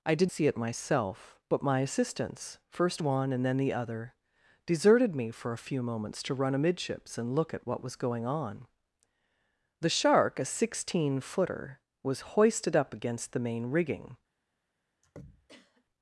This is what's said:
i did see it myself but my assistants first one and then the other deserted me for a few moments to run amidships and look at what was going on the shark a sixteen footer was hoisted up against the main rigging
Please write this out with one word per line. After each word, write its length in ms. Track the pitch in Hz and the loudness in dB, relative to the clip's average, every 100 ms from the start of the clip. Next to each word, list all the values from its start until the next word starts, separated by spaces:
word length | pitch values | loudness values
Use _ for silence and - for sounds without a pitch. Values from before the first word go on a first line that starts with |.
i 120 | 160 | 0
did 160 | 160 185 | 2 2
see 160 | - 147 | 4 0
it 100 | 110 | 2
myself 840 | 117 - - 147 98 - - - _ | -6 -6 0 0 0 -6 -16 -20 _
but 140 | 151 | 0
my 160 | 139 131 | 2 2
assistants 800 | 135 - 247 - 120 - - - _ | 0 0 -2 -2 -6 -8 -14 -16 _
first 320 | - 175 - | 0 0 2
one 320 | 151 135 135 | 0 2 0
and 140 | 127 127 | 0 2
then 100 | 131 | 2
the 160 | 135 | 0
other 420 | 117 117 113 120 _ _ _ _ _ - | -2 -4 -8 -10 _ _ _ _ _ -2
deserted 500 | 165 202 240 254 143 | 4 8 8 6 0
me 140 | 113 | -6
for 240 | - 123 | -6 -6
a 40 | 117 | -6
few 240 | - 135 | -4 -4
moments 400 | 120 113 107 - | -2 -4 -6 -8
to 100 | - | -6
run 200 | 131 135 | -2 0
amidships 640 | 135 160 180 - - - - | 2 2 0 -6 -8 -8 -6
and 180 | 117 | -2
look 200 | 139 160 | 0 -2
at 120 | - - | -6 -6
what 160 | 120 | -6
was 140 | 127 - | -6 -4
going 300 | 127 117 120 | -4 -2 -2
on 400 | 156 123 - 127 _ _ _ _ _ _ _ _ _ _ _ | -4 -4 -10 -18 _ _ _ _ _ _ _ _ _ _ _
the 100 | 165 | -2
shark 480 | - 294 247 113 - | 2 6 6 6 0
a 60 | |
sixteen 760 | 131 - 226 - - 180 143 135 | -6 -2 -2 -2 -2 0 0 -2
footer 580 | - - 180 - - 135 _ _ | -4 -2 -2 -2 -10 -16 _ _
was 280 | 135 131 - - | -6 -6 -2 4
hoisted 400 | 220 - - 160 | 4 4 0 2
up 160 | 135 | 0
against 400 | 110 120 117 - | -4 -4 -4 -4
the 80 | 131 | -4
main 280 | 120 117 120 | -2 -4 0
rigging 500 | 151 151 95 - 127 _ _ _ _ _ _ _ _ _ - - - _ - _ _ _ _ | 0 0 -4 -8 -20 _ _ _ _ _ _ _ _ _ -20 -20 -20 _ -20 _ _ _ _